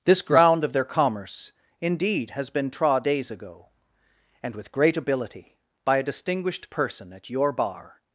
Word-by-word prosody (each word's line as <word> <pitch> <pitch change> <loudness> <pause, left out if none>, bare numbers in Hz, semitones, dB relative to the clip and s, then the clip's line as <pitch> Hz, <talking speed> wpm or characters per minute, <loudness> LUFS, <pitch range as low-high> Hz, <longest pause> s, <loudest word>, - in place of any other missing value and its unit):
This 185 +1 +6
ground 165 -3 +7
of 150 - -1
their 135 -2 +1
commerce 120 -11 -1 0.3
indeed 175 - -1
has 140 -1 -6
been 140 -1 -2
trod 140 -2 +1
days 145 -3 0
ago, 110 -5 -15 0.7
and 120 -3 -7
with 105 - -13
great 155 +4 +3
ability, 135 -8 -4 0.3
by 135 0 +4
a 135 - 0
distinguished 180 +6 -3
person 90 - -4
at 95 0 -17
your 135 +3 +1
bar. 140 - -6
140 Hz, 160 wpm, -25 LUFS, 130-165 Hz, 0.7 s, ground